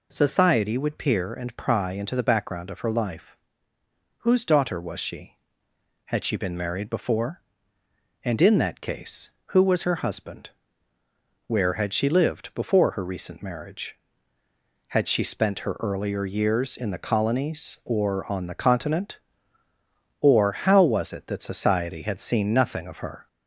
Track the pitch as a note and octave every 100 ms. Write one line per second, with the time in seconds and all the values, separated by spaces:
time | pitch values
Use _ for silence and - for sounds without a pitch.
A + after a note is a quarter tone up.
0 | _ - D3 - F#3 B2+ G#2 A#2+ D3 -
1 | D3+ G2+ F2+ A#2+ A#2+ - - A2+ F#2 F#2+
2 | G2+ B2+ A#2+ A2+ - F2 F#2 F2+ A#2 A2+
3 | G2+ E2 - _ _ _ _ _ _ _
4 | _ _ A#3 B3 - D3+ C3 F2 F2 E2+
5 | - D#2 F2+ _ _ _ _ _ _ _
6 | - G#2+ - G#2 G2 F2 F2 F#2 G#2+ A2+
7 | - A2 A#2+ F3 _ _ _ _ _ _
8 | _ _ B2 A2+ G3 G3+ F#2+ - - C#2
9 | - - - _ - F#3+ F#3+ F3+ F3+ F3
10 | A2+ - - - - _ _ _ _ _
11 | _ _ _ _ - A2 F2+ F2 G#2 -
12 | C#3 E3+ C3 D#2+ - - - F#3+ C3+ -
13 | F#2 F2+ - E2 G2 E2 F#2+ F#2 - -
14 | _ _ _ _ _ _ _ _ _ A2+
15 | G#2 - G2+ - G#2+ G2 G#2 - G#2+ G2
16 | G2+ G2+ G2 G2+ G#2+ A2+ C3 - A2+ F2+
17 | - A2 A2 B2 D3 D#3 - - - A2
18 | G#2 F#2+ - G2 F2+ F2 B2+ B2 D3+ D#3+
19 | G3+ - _ _ _ _ _ _ _ _
20 | _ _ C#3+ A#2 G2+ - - G3 E3 G#2+
21 | E2+ D#2+ - G2+ - F#2+ - F#2 E2+ E2+
22 | D#2+ F#2+ - A#2 G2+ A#2+ B2 - F2 -
23 | - - _ _